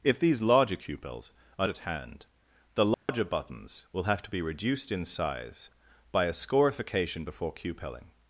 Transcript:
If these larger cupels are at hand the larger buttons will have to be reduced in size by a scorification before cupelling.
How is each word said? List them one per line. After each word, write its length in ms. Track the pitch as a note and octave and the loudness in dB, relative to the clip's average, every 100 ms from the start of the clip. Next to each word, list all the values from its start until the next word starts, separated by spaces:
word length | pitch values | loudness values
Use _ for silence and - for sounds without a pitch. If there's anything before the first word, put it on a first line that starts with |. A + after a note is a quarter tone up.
If 160 | C#3+ B2 | 4 4
these 220 | E3+ B2+ | 4 4
larger 360 | A2 B2+ A#2+ F2+ | 6 6 6 0
cupels 540 | - C#2+ C#2 A#1 - _ _ - | -6 -8 -8 -10 -14 _ _ -2
are 80 | F#2+ | -2
at 120 | F#2 | -2
hand 480 | - D#2 B1 - - _ _ _ _ | -6 -6 -8 -16 -20 _ _ _ _
the 100 | - | 2
larger 400 | G#2 G#2+ - A#2+ | 4 2 0 -2
buttons 640 | F#2+ E2 - A#1+ G#1+ - - | 0 -2 -4 -14 -12 -14 -8
will 100 | F#2 | -4
have 180 | F#2 G2+ | -2 -2
to 80 | - | -2
be 120 | F#2 | -4
reduced 500 | D#2+ D2+ A2+ C3+ - | -4 -2 -2 -2 -4
in 140 | F#2+ E2+ | -4 -4
size 640 | - D#2 C2 A#1+ - - _ _ - _ | -2 -4 -4 -10 -14 -18 _ _ -20 _
by 140 | F#2+ F2 | 2 2
a 60 | |
scorification 920 | E2+ - C3+ C#3+ - A2+ G2 E2+ E2+ | 0 2 4 4 2 -2 0 0 -4
before 260 | D#2 - E2 | -8 -6 -8
cupelling. 600 | - F2+ E2 D2+ A#1+ - _ | -6 -8 -6 -10 -12 -18 _